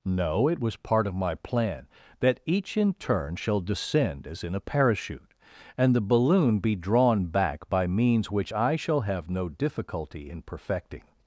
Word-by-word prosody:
"No, 95 - +1
it 165 -3 -1
was 110 -5 -3
part 110 -1 +1
of 95 - -5
my 90 -3 -2
plan 115 +3 -3 0.3
that 125 0 +3
each 190 +5 -1
in 205 -2 +3
turn 80 - -2
shall 105 +1 -1
descend 85 -7 -1
as 80 +3 -10
in 85 +2 -5
a 100 - -4
parachute, 130 -8 0 0.4
and 130 0 +5
the 120 - +3
balloon 120 - +4
be 110 +2 0
drawn 105 +2 +3
back 85 -1 -1
by 95 -2 +1
means 110 +3 +2
which 100 +1 -2
I 120 +8 +1
shall 155 -3 0
have 95 -5 -4
no 90 -1 -3
difficulty 80 - -6
in 85 -2 -11
perfecting. - - -7
105 Hz, 175 wpm, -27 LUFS, 90-125 Hz, 0.4 s, and